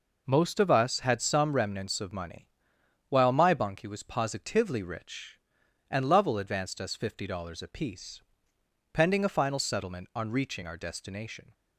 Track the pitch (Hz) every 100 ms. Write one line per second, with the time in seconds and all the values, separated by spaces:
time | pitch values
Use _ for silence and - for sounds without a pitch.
0 | _ _ - 139 170 - 190 123 120 -
1 | 127 117 - 151 151 135 107 98 95 -
2 | 95 98 87 - _ _ _ _ _ _
3 | _ 135 127 135 175 160 104 98 104 104
4 | - - 113 107 - 214 226 120 87 85
5 | - - - _ _ _ _ _ _ 135
6 | 131 185 196 107 98 98 95 - 95 -
7 | 110 - 101 90 85 82 90 - 147 -
8 | - - _ _ _ _ _ _ _ -
9 | 165 196 196 - 139 139 - 107 92 90
10 | 90 117 110 123 135 - 80 82 85 -
11 | - 98 113 - - _ _